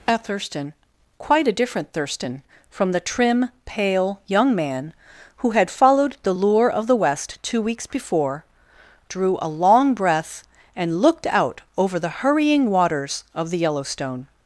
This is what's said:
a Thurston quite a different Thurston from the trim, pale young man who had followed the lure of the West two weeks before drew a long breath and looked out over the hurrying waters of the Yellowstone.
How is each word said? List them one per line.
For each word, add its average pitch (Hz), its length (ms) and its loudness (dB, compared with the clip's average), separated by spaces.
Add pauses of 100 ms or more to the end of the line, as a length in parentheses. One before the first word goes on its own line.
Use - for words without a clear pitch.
a 226 100 2
Thurston 160 560 -8 (440)
quite 294 300 2
a 226 40 2
different 202 420 -4
Thurston 139 480 -6 (260)
from 185 240 -2
the 180 80 0
trim, 240 500 0 (160)
pale 196 600 -2
young 226 300 2
man 147 380 -4 (440)
who 240 140 0
had 202 180 2
followed 277 540 4
the 190 100 0
lure 208 400 2
of 220 160 -4
the 254 80 4
West 151 480 -2
two 233 180 -2
weeks 226 260 -6
before 156 580 -2 (640)
drew 190 320 -2
a 165 80 -4
long 202 460 4
breath 175 480 -2 (320)
and 170 260 -2
looked 320 260 2
out 170 360 0 (160)
over 185 200 0
the 165 100 -4
hurrying 294 600 2
waters 165 540 0 (100)
of 165 160 -4
the 175 80 -4
Yellowstone. 139 680 -4 (180)